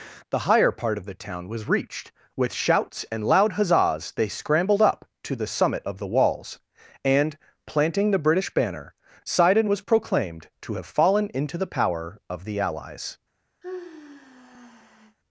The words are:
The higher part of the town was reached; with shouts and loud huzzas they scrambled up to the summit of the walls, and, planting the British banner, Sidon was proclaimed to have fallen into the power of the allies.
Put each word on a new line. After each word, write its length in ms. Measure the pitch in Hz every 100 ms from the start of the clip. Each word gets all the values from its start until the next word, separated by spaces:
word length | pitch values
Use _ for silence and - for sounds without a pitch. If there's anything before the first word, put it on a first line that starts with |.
| - - _
The 180 | 127 123
higher 220 | 226 147
part 260 | - 117 104
of 80 |
the 80 | 95
town 340 | 95 - 90 90
was 200 | 113 107
reached; 440 | 196 - - - _ _ -
with 160 | 123
shouts 520 | - - 165 - - -
and 160 | 113 107
loud 320 | 175 208 175
huzzas 540 | 190 165 87 80 -
they 160 | - 107
scrambled 520 | - - 156 190 202
up 240 | 214 - - _
to 120 | -
the 100 | 123
summit 380 | 107 - 170 92 98
of 120 | 95
the 80 | 98
walls, 540 | 117 110 73 - - _ _ - -
and, 360 | 135 135 151 147 _ _ -
planting 440 | 151 156 185 208
the 80 | 196
British 340 | 151 170 -
banner, 420 | - 107 80 71 _ _ -
Sidon 460 | - - 175 202 214
was 140 | 202
proclaimed 680 | - 226 214 165 95 82 - _
to 120 | -
have 140 | 101 90
fallen 420 | - 175 208 208
into 260 | 131 147 170
the 120 | 185
power 500 | 139 104 85 82 107 _
of 160 | 90
the 160 | 98 101
allies. 600 | 95 78 78 73 - - _ _ _ _ 359 370 349 320 294 285 269 254 247 247 240 233 220 220 214 _ _